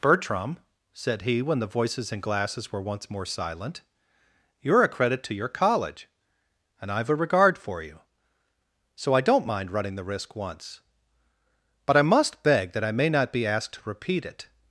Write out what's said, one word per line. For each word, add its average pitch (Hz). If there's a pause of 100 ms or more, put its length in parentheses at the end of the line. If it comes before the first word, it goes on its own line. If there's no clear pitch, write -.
"Bertram," 139 (320)
said 113
he, 123
when 143
the 110
voices 117
and 104
glasses 104
were 101
once 104
more 98
silent, 90 (760)
"you're 196
a 190
credit 127
to -
your 104
college, 165 (720)
and 98
I've 113
a 151
regard 180
for 87
you; 78 (960)
so -
I 131
don't 226
mind 98
running 98
the 98
risk 98
once. 92 (1040)
But 139
I 147
must 208
beg 107
that 104
I 110
may 135
not 139
be 117
asked 107
to -
repeat 156
it." - (220)